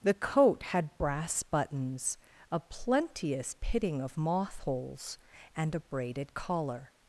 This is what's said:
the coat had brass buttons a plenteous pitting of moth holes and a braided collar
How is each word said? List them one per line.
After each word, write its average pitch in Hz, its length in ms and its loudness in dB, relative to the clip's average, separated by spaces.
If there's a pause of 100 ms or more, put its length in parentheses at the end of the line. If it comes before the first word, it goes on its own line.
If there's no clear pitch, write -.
the 196 120 4
coat - 480 6
had 165 340 0
brass 151 460 -2
buttons 135 720 -2 (340)
a 165 80 0
plenteous 208 1000 -2
pitting 180 400 0
of 131 160 -6
moth 170 460 0
holes 131 540 -6 (400)
and 160 180 -2
a 165 60 -4
braided 131 520 -6
collar 139 580 -4 (180)